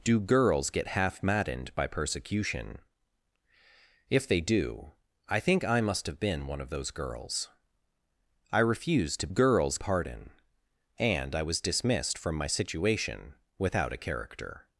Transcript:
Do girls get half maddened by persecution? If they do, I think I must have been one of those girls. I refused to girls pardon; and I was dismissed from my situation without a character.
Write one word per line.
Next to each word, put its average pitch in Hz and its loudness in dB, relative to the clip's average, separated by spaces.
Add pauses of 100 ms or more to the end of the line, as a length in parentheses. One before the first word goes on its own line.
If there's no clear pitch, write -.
Do 117 6
girls 98 4
get - -4
half 95 0
maddened 95 -2
by 71 0
persecution? 73 -4 (1300)
If 131 2
they 90 4
do, 71 0 (380)
I 107 0
think 180 2
I 120 2
must 104 0
have 78 -6
been 78 0
one 69 -6
of 69 -8
those 69 -4
girls. 60 -6 (1000)
I 104 2
refused 113 2
to 78 -2
girls 92 4
pardon; 65 -4 (680)
and 76 0
I 80 0
was 82 -2
dismissed 98 0
from 82 -4
my 73 -2
situation 87 -2 (200)
without 90 0
a 65 -8
character. - -8 (120)